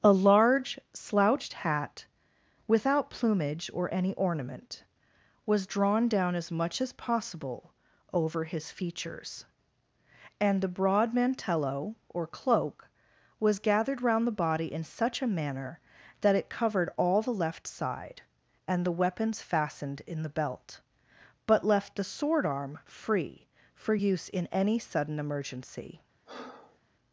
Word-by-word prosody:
A 205 -1 +10
large 215 +7 +6
slouched 210 +6 +2
hat, 150 -4 -3 0.6
without 270 +6 +3
plumage 175 -9 0
or 180 0 -2
any 185 +1 0
ornament, 170 - -4 0.6
was 210 -3 +2
drawn 200 +4 +3
down 185 -6 +2
as 170 -1 -4
much 170 +6 -2
as 260 -1 -2
possible 210 - -4 0.4
over 165 -1 0
his 160 -1 -6
features; 175 -2 -7 0.9
and 200 -2 +3
the 190 - +1
broad 195 +6 +2
mantello, 175 - 0
or 170 -2 -4
cloak, 235 +7 0 0.5
was 210 -2 +3
gathered 220 +6 +2
round 230 -1 +3
the 215 -3 -3
body 160 -2 0
in 160 +2 -4
such 235 - -2
a 245 -6 0
manner 145 -1 -5 0.4
that 200 -1 +5
it - - -1
covered 210 -7 0
all 185 +4 +4
the 240 +2 -2
left 165 -5 -3
side - - -6 0.5
and 180 -1 0
the 175 0 -1
weapons 205 +5 0
fastened 150 -3 -2
in 160 -2 -6
the 155 - -5
belt, 150 0 -5 0.7
but 220 -1 +6
left 205 -1 +2
the 200 - -1
sword 300 - 0
arm 140 +2 -4
free 220 -2 -3 0.3
for 220 -1 0
use 200 -4 +1
in 180 -3 -3
any 205 +4 +2
sudden 150 -8 -3
emergency. 140 -3 -7
190 Hz, 135 wpm, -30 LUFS, 160-220 Hz, 0.9 s, A